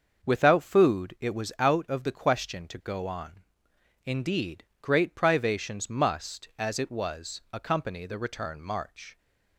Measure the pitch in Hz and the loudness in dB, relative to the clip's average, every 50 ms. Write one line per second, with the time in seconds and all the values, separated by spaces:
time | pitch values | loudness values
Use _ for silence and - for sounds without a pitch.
0 | _ _ _ _ _ - 123 - - 147 165 175 - - - 196 190 139 107 95 | _ _ _ _ _ 0 2 6 8 6 6 6 2 4 6 8 8 8 6 2
1 | 90 92 - _ - 120 104 113 110 104 - - 127 139 151 170 160 - 139 135 | -4 -8 -10 _ -6 -4 -4 -4 -6 -8 -4 2 4 4 4 2 0 -4 -6 -4
2 | 131 139 - - - 147 127 - - - - 92 85 82 - 92 _ - 98 95 | -4 -6 -6 0 2 2 2 2 -2 -10 -10 -12 -12 -12 -14 -10 _ -6 -6 -4
3 | 92 95 92 87 80 78 85 95 _ _ _ _ _ _ _ _ _ _ _ _ | -4 -4 -6 -6 -8 -12 -16 -20 _ _ _ _ _ _ _ _ _ _ _ _
4 | _ 131 131 131 123 165 196 180 110 87 80 - - _ _ _ - - 139 156 | _ -4 -4 -2 -2 -2 -2 -2 -2 -4 -8 -14 -18 _ _ _ 0 2 4 4
5 | 180 - _ - - 165 165 147 117 113 107 98 - - 107 104 - - 113 127 | 4 2 _ 2 4 4 4 4 2 0 0 0 -4 -8 -8 -8 -8 -6 0 2
6 | 147 120 78 76 - - - - - - _ - 110 110 110 - 131 - 123 113 | 2 2 2 -2 -10 -12 -14 -14 -16 -20 _ -4 -4 -4 -2 -4 -4 -4 -4 -4
7 | 101 87 78 82 82 - - - _ _ - 113 - - 165 160 - - 92 87 | -4 -4 -4 -8 -12 -14 -14 -14 _ _ -12 -10 -2 -2 -2 0 0 -6 -8 -8
8 | 87 92 104 104 120 117 - - 110 80 78 78 101 95 107 95 - - _ - | -10 -8 -6 -6 -6 -6 -6 -6 -8 -8 -8 -10 -8 -6 -6 -6 -6 -8 _ -20
9 | - - - _ _ _ _ _ _ _ _ | -20 -20 -20 _ _ _ _ _ _ _ _